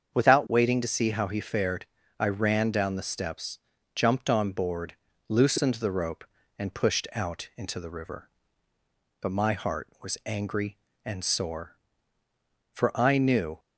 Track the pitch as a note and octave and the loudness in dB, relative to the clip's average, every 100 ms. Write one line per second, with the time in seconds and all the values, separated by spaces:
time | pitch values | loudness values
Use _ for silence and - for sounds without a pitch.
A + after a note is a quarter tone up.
0 | _ A#2+ B2 C#3 - A#2 A#2+ B2 A#2 - | _ 2 6 6 6 2 4 2 -2 0
1 | A2+ G#2 G2 G#2 - G#2+ F#2 F#2 - _ | 0 0 -2 -4 -4 -2 -2 -4 -10 _
2 | _ _ G#2+ G2 G#2+ G#2+ A2 G#2+ G2 F#2+ | _ _ -2 2 2 2 2 0 0 -2
3 | - - F2 D#2 - - _ _ _ - | -4 -4 -6 -6 -10 -10 _ _ _ 0
4 | A#2 B2+ - A2+ G2+ G2 F2+ E2+ E2+ - | 2 2 0 0 0 -2 -4 -4 -8 -14
5 | _ _ _ A2+ C#3 - C3+ A2+ A2 F#2 | _ _ _ 4 4 4 0 0 -2 -2
6 | E2 D#2+ - _ _ - G2 - A2+ - | -4 -6 -16 _ _ -8 -8 0 0 0
7 | - A2+ F#2 E2+ - - - - E2+ E2 | -6 -6 -6 -6 -12 -10 -8 -8 -8 -10
8 | E2 D2 - _ _ _ _ _ _ _ | -10 -12 -14 _ _ _ _ _ _ _
9 | _ _ F#2+ F#2+ G#2+ G#2 G2 D#2 - _ | _ _ -4 0 0 0 -4 -4 -8 _
10 | G2+ - - G#2+ G2+ G#2 G#2 _ _ _ | -8 -8 -4 -6 -4 -4 -6 _ _ _
11 | A2+ F#2+ - - F2 D#2+ E2 _ _ _ | -10 -4 -2 0 -2 -6 -10 _ _ _
12 | _ _ _ _ _ _ _ - A#2 - | _ _ _ _ _ _ _ 0 0 4
13 | B2+ C#3 C3 B2 E2 D#2 _ | 4 6 4 4 0 -6 _